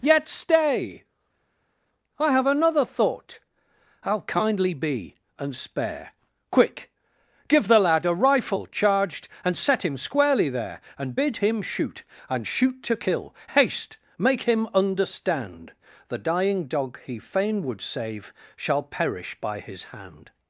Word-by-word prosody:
Yet 310 +1 +6
stay! 320 -4 +1 1.2
I 305 -2 +3
have 260 +1 +4
another 295 0 +4
thought. - - -2 0.6
I'll 210 0 0
kindly 190 -2 0
be, 130 - -4 0.2
and 140 -3 -5
spare; - - -6 0.4
Quick! - - +3 0.6
give 300 -9 +5
the 225 0 +8
lad 170 -4 +3
a 175 - +3
rifle 250 -1 +2
charged, 200 -1 +1 0.2
and 180 -1 0
set 265 -10 +2
him 140 -5 -3
squarely 280 - +2
there, 125 -2 -6 0.2
And 130 -3 -6
bid 285 - 0
him 215 +1 +1
shoot, - - -4 0.3
and - - -2
shoot 260 0 +1
to 230 - +1
kill. 245 - -3 0.2
Haste! 440 - +2 0.2
Make 260 -1 +2
him 225 -2 +2
understand 185 - -1 0.3
The - - -5
dying 180 0 0
dog 140 -2 -3
he 125 -3 -7
fain 195 - -1
would 120 -8 -6
save 110 -3 -6 0.2
shall - - 0
perish - - -4
by - - -5
his - - -12
hand. - - -17
195 Hz, 140 wpm, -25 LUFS, -, 1.2 s, the